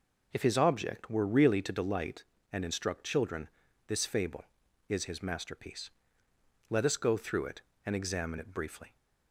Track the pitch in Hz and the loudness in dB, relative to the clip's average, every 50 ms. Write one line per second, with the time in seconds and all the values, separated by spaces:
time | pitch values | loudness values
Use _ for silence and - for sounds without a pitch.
0 | _ _ _ _ _ _ - - - 123 107 131 143 170 143 110 - - - - | _ _ _ _ _ _ -6 2 2 4 4 6 4 4 4 2 -4 -6 -6 -8
1 | - - 110 107 104 98 107 135 151 135 104 101 98 - 95 101 90 98 101 90 | -10 -2 0 0 2 4 6 8 8 8 6 4 0 -2 -2 -2 0 0 0 -2
2 | 80 - - - - _ _ _ _ _ - 98 92 85 - - - 95 87 - | -2 -4 -8 -12 -20 _ _ _ _ _ -6 -4 -4 -4 -4 -2 -2 -2 -4 -2
3 | - - - 151 117 92 85 80 78 - _ _ _ _ _ _ _ - 110 - | -8 -2 0 0 0 0 -4 -8 -8 -12 _ _ _ _ _ _ _ -6 -2 -2
4 | - - - 110 92 82 - - - _ _ _ _ _ _ _ _ _ 107 90 | -2 0 0 0 0 0 -4 -10 -16 _ _ _ _ _ _ _ _ _ -4 -4
5 | - - 85 - - 92 87 80 - - - _ - - - - - - _ _ | -2 -6 -8 -6 -4 -4 -4 -4 -6 -12 -14 _ -14 -14 -12 -12 -14 -14 _ _
6 | _ _ _ _ _ _ _ _ _ _ _ _ _ _ 113 110 113 147 - - | _ _ _ _ _ _ _ _ _ _ _ _ _ _ 0 2 4 2 0 2
7 | - 123 113 104 - - - 90 67 65 - - _ _ _ _ _ 104 101 98 | 2 2 2 2 -2 -2 -2 -2 -2 -4 -10 -14 _ _ _ _ _ -2 -2 -2
8 | 92 92 95 90 82 82 82 82 - - 90 92 78 78 - - - - _ _ | -2 -2 -2 -2 -2 -4 -6 -8 -10 -8 -8 -8 -6 -6 -10 -16 -18 -20 _ _
9 | _ _ _ _ _ _ | _ _ _ _ _ _